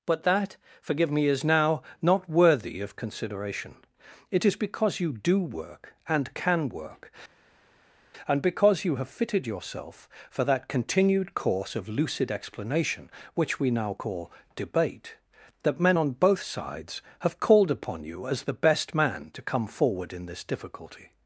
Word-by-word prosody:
But 165 -1 0
that, 190 +2 +2 0.2
forgive 155 +1 0
me, 150 0 +2
is 140 -1 +1
now 155 -2 +4 0.2
not 185 +2 +3
worthy 160 - +5
of 100 0 -8
consideration. 105 -2 -7 0.5
It 180 - +2
is 205 - +5
because 210 -1 -1
you 170 -5 -1
do 175 - +2
work 85 - -8
and 150 -5 0
can 170 -6 +1
work, 80 -8 -13 1.1
and 140 0 +2
because 195 +1 +4
you 165 -7 +1
have 130 0 -5
fitted 210 - -2
yourself 110 - -9 0.2
for - - -1
that 135 -2 +1
continued 190 +9 +2
course 95 +1 -1
of 110 -2 -6
lucid 135 +1 -1
explanation 115 +9 -3 0.2
which 165 -3 0
we 135 -3 +1
now 110 -4 -1
call 95 -5 -7 0.2
debate, - - -2 0.5
that - - 0
men 180 0 +6
on 160 -4 +2
both 185 +9 +4
sides - - -7 0.2
have - - -1
called 210 -5 +7
upon 85 - -4
you 85 +4 -10
as 135 -1 -2
the - - -4
best 155 -1 +3
man 145 - 0
to - - -12
come 120 -5 -2
forward 90 -4 -1
in 90 -1 -9
this 85 +1 -9
difficulty. - - -10
145 Hz, 160 wpm, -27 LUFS, 110-180 Hz, 1.1 s, called